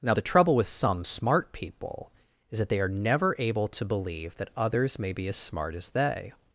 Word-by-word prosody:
Now - - +2
the - - +3
trouble 180 -4 +5
with 115 -5 +2
some 90 -2 +2
smart 90 - +2
people - - -12 0.4
is 110 - -2
that 105 -3 -1
they 100 - 0
are 95 -1 0
never 115 - +1
able 115 -3 -1
to - - -2
believe 90 -5 -5
that 100 - -8
others 120 +4 0
may 95 -3 -4
be 95 0 -7
as 100 - -2
smart 80 0 -2
as 85 +1 -4
they. 140 +3 -2
105 Hz, 210 wpm, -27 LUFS, 95-120 Hz, 0.4 s, trouble